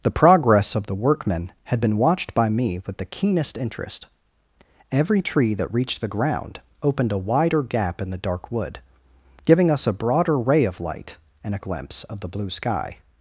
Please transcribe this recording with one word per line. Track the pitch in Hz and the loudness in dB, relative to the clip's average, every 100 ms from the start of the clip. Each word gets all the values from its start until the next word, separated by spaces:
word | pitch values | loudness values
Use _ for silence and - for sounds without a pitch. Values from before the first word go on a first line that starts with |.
The | - | -2
progress | - 160 180 123 104 - | 6 8 8 6 4 4
of | 110 101 | -4 -4
the | |
workmen | 98 123 151 - 85 87 _ | -2 0 0 -2 -4 -6 _
had | - 123 | -6 -2
been | 113 | 0
watched | 104 135 180 - | 2 2 0 -2
by | - 113 | 0 2
me | 110 123 90 - | 0 -2 -4 -8
with | 95 | -10
the | |
keenest | - - 202 180 147 | -10 -2 0 0 -2
interest. | - 120 - - - - _ _ _ _ _ _ _ _ | -4 -6 -6 -10 -10 -14 _ _ _ _ _ _ _ _
Every | 139 170 208 | 0 2 0
tree | - 151 113 | 2 0 2
that | 101 85 | 0 0
reached | 117 127 - | -2 -2 -4
the | 104 | -4
ground | 101 143 92 - - _ _ | -2 -2 -2 -6 -16 _ _
opened | 147 139 120 | -2 0 0
a | 101 | -2
wider | 95 127 165 160 | 0 0 2 0
gap | 123 117 101 95 | 0 -2 -2 -2
in | 92 | -6
the | 92 | -4
dark | 98 90 - | -4 -4 -4
wood, | 117 92 - _ _ _ _ _ - | -6 -6 -10 _ _ _ _ _ -6
giving | - 165 175 | 4 6 6
us | 143 | 2
a | - | 0
broader | 98 117 143 175 147 | 0 0 2 2 0
ray | 117 156 | 4 4
of | 110 87 | 2 -2
light | 85 76 - - _ _ | -8 -8 -12 -20 _ _
and | 107 | -8
a | 98 | -6
glimpse | 95 82 71 - - | -6 -8 -4 -6 -6
of | 101 | -10
the | 92 | -8
blue | 101 98 | -6 -6
sky. | - 123 92 - - _ _ | -4 -4 -4 -6 -12 _ _